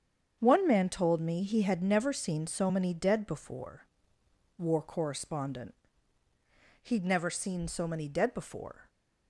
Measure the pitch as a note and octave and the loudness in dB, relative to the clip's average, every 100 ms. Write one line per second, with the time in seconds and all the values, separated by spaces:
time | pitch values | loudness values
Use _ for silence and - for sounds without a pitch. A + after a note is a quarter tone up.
0 | _ _ _ _ A#3 E4+ F#4 G#3 F#3 - | _ _ _ _ 6 6 6 4 2 2
1 | E3+ E3 E3 E3+ G3 A3+ G3 F3+ F#3+ G#3 | 2 2 0 -2 0 0 2 0 2 2
2 | C4+ C4+ - D3+ D#3+ - F#3+ F#3 F#3 E3+ | 0 -4 -4 -4 -4 -2 0 0 -2 0
3 | F#3 A3 G3+ D#3 - B2+ A#2 - _ _ | 2 2 -2 -8 -8 -12 -12 -16 _ _
4 | _ _ _ _ _ - E3 D#3+ - - | _ _ _ _ _ -6 0 0 0 -4
5 | D#3 C3+ - D3+ C#3 B2+ A#2 _ _ _ | -4 -4 -6 -4 -4 -6 -10 _ _ _
6 | _ _ _ _ _ _ _ _ - A#3 | _ _ _ _ _ _ _ _ -4 -2
7 | F3+ F3+ E3+ - G3 F3+ E3+ - E3 D#3+ | 2 2 0 -4 -6 -4 -4 -4 -4 -4
8 | D3 D3 A#3 - - - - - - _ | -4 0 0 0 -10 -12 -12 -16 -20 _
9 | _ _ | _ _